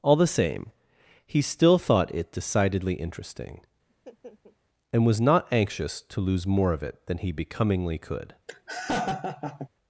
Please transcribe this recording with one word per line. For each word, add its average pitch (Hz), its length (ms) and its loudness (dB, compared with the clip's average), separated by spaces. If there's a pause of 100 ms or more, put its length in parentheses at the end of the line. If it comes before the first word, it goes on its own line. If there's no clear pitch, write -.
All 143 120 6
the 165 120 4
same, 69 440 -2 (540)
he - 160 0
still 170 360 4
thought 101 360 2
it 85 180 -6
decidedly 95 640 0
interesting, - 640 -10 (1300)
and 117 160 4
was 110 140 2
not 147 300 4
anxious 98 500 -2
to - 180 -10
lose 92 260 0
more 95 280 2
of 73 100 -4
it - 240 -12
than 87 120 -4
he 90 120 -4
becomingly 87 640 -2
could. - 380 -10 (1500)